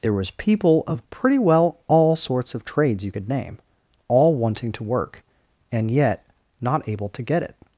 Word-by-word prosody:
There 110 -2 0
was 95 -1 -3
people 180 - +3
of 165 -2 -6
pretty 265 +2 +2
well 170 -6 +4
all 160 +1 +5
sorts 130 -6 -3
of 115 -2 -9
trades 120 -10 0
you 100 - -6
could 100 +3 -9
name, 125 -5 -5 0.5
all 150 +7 +5
wanting 115 -2 -2
to 110 0 -9
work, 125 +3 -4 0.5
and 110 -1 -1
yet 140 +2 +1 0.4
not 130 0 -2
able 105 -1 -5
to 105 +5 -10
get 160 +7 -1
it. - - -12
125 Hz, 185 wpm, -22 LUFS, 110-160 Hz, 0.5 s, all